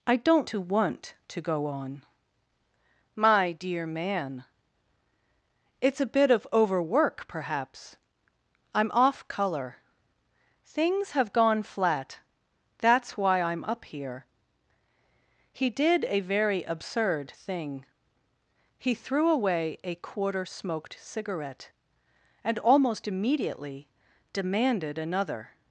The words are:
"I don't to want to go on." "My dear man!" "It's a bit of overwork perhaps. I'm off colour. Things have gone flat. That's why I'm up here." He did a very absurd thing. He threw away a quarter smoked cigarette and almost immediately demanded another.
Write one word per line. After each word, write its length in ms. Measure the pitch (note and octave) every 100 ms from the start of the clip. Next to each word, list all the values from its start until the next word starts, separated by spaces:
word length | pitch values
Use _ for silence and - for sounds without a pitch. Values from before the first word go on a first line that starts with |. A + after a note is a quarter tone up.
| -
"I 80 |
don't 340 | B3 D#4+ E4 B3
to 140 | G#3
want 540 | F3+ G3+ F#3 - - - -
to 120 | -
go 260 | D#3+ D3+ D3
on." 380 | C#3 C3+ C#3 _ _ _ _ _ _ _ _ _ _ _
"My 380 | - A3 G#3+ F3+
dear 340 | E3 F#3 E3+ E3
man!" 580 | D#3+ F#3 G3 C3+ C3 - _ _ _ _ _ _ _ _ _ _ _ _ _
"It's 200 | C4+ C4
a 140 | C4
bit 180 | C4+ C#4
of 160 | A3+ -
overwork 760 | A3+ G#3+ F#3 D#3+ A#3+ D4 - -
perhaps. 680 | E3 C#3 D3+ C3 - - - _ _ _ _ _ _ _
I'm 160 | G#3 G#3+
off 360 | A#3+ C4 - -
colour. 480 | - G3 D#3 B2+ - _ _ _ _ _ _ _ _
Things 480 | _ - E4 G4 G4
have 200 | C#4+ A3
gone 300 | A#3 A3+ A3
flat. 560 | G#3 - F3+ D3 C3+ - _ _ _ _ _ _
That's 380 | A3+ B3 - -
why 240 | F#3+ F#3
I'm 220 | E3+ E3+
up 200 | F3 A3+
here." 420 | - D3 C3+ B2+ _ _ _ _ _ _ _ _ _ _ _ _ _
He 180 | - C4
did 340 | A3 D#4 F4 -
a 140 | G3+
very 440 | F#3 G3+ G#3+ F#3+
absurd 680 | - E3 - A#3 G#3+ D3+ C#3+
thing. 560 | - - F#3 D3 C#3 - _ _ _ _ _ _ _ _ _
He 180 | B3+ A#3
threw 340 | - C#4 E4
away 480 | D4+ G3+ E3+ D#3+ -
a 100 | F#3
quarter 500 | E3+ - - G3 F#3+
smoked 540 | F#3 - F#3+ D#3+ - -
cigarette 720 | - A3 G#3+ F3 C#3+ C3 - _ _ _ _ _ _ _
and 160 | G#3+ A3
almost 480 | A3+ C#4+ C4 A3 -
immediately 840 | F#3 A3 C#4+ F3+ - D3 C#3 D3 _ _ _ _
demanded 680 | G3+ F#3 G3+ C4 A3+ D#3 D3
another. 540 | D#3+ F#3 F3+ A#2 A2+ _ _